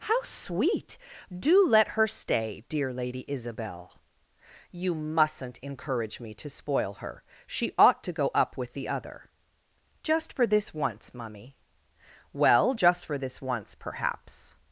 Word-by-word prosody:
"How 475 +3 +1
sweet! 230 - 0 0.3
Do 335 - +5
let 220 -5 +5
her 220 0 +2
stay, 110 - -1
dear 145 -4 -1
Lady 125 0 -6
Isabel." 115 -9 -7 0.7
"You 175 0 -3
mustn't 155 -4 +1
encourage 130 -5 -5
me 115 -3 -10
to 145 +8 -5
spoil 135 -8 -1
her. - - -11 0.2
She - - -2
ought - - +7
to - - -1
go - - -1
up - - +1
with 125 -2 -6
the 140 - -6
other." - - -7 0.7
"Just 320 0 +1
for 245 -4 +2
this 210 0 +2
once, 130 -8 -3
mummy." 115 +2 -13 0.7
"Well, 120 - +5
just 180 -7 +4
for 145 -2 -4
this 130 -1 -4
once, 125 -6 -2
perhaps. - - -3
140 Hz, 145 wpm, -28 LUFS, 120-180 Hz, 0.7 s, ought